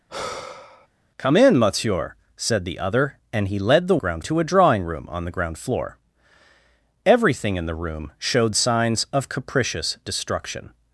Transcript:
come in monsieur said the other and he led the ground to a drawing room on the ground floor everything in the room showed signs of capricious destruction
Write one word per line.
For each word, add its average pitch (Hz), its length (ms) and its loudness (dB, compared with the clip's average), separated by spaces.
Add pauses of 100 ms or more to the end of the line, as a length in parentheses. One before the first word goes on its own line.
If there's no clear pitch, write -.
(1160)
come 139 180 2
in 233 220 8
monsieur 101 580 0 (200)
said 104 280 -2
the 87 140 -6
other 123 400 -2 (140)
and 101 160 0
he 101 100 -2
led 143 300 2
the 185 80 4
ground 85 280 -4
to 160 200 -2
a 170 40 0
drawing 156 400 4
room 82 240 -6
on 87 160 -6
the 87 60 -6
ground 82 280 -4
floor 104 400 -6 (1080)
everything 185 500 4
in 85 100 -2
the 82 80 -4
room 78 440 -8
showed 113 360 0
signs 117 580 0
of 139 160 -2
capricious - 760 -4
destruction - 680 -8 (240)